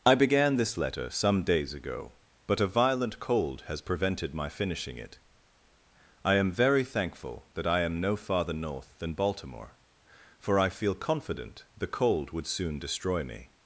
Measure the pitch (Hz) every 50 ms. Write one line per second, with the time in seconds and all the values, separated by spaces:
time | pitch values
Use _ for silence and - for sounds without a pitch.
0 | _ 127 131 127 139 135 139 139 143 143 139 120 117 - - - 76 65 - 69
1 | 64 62 - - - 101 101 95 85 - 87 80 73 69 73 69 62 67 62 60
2 | - 60 - - _ _ _ _ _ - 101 95 104 92 92 117 123 131 131 127
3 | 123 110 104 - - - 123 110 87 71 65 - - - 76 76 - - 92 82
4 | 95 95 92 - - 71 71 78 73 73 - - 101 92 85 - - - 64 60
5 | 53 - - - _ _ _ _ _ _ _ _ _ _ _ _ _ _ _ _
6 | - - _ _ - 98 98 98 98 95 90 104 123 135 139 139 127 - - 113
7 | 92 85 - - - 65 58 - - _ _ - 78 85 85 90 85 82 82 82
8 | 90 98 104 101 - - 95 90 85 78 80 78 80 78 71 65 - - - _
9 | 85 82 80 78 98 101 98 - - 69 60 55 107 - - _ _ _ _ _
10 | _ _ - - - - _ _ - - 98 98 95 92 - - 110 101 92 -
11 | - - 160 151 - - 80 67 60 55 - - - _ _ - 92 85 - -
12 | 127 120 98 80 71 - 80 82 78 - - - 92 82 76 71 71 71 - -
13 | - 92 90 85 73 62 57 55 - - _ _ _